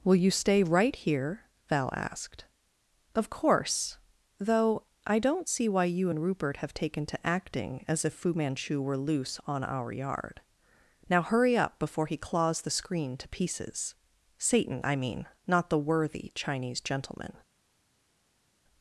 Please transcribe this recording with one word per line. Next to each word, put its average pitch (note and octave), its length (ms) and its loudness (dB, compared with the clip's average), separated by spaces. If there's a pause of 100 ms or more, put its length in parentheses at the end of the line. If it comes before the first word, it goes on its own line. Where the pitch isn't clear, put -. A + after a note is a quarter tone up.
"Will F#3 120 8
you F#3 160 6
stay G3+ 320 4
right F3+ 320 4
here?" D3+ 480 -2 (260)
Val C#3 240 2
asked. - 520 -8 (680)
"Of A3 160 0
course. - 720 0 (400)
Though A3 460 2 (200)
I G#3+ 140 2
don't C#4 280 0
see A3+ 220 0
why F#3 160 4
you F3+ 240 2
and D#3 140 0
Rupert E3 360 -2
have - 160 -6
taken D3+ 340 -4
to - 200 -4
acting C#3 580 -4
as D#3 200 0
if D3+ 80 0
Fu - 180 -2
Manchu C#3+ 500 -2
were C3+ 160 -2
loose C#3 480 -2
on C#3 160 -4
our B2 300 -6
yard. - 480 -8 (680)
Now F3+ 120 4
hurry A#3+ 360 4
up - 220 0
before D#3 260 -2
he D#3 120 -6
claws E3 440 0
the D#3 80 -6
screen C#3+ 480 -4
to - 100 -14
pieces. - 680 -6 (420)
Satan, - 460 0
I C#3 120 0
mean, B2+ 300 -4 (200)
not F3 220 2
the D#3+ 100 2
worthy D#3 560 -2
Chinese B2+ 460 -6
gentleman." - 560 -6 (1400)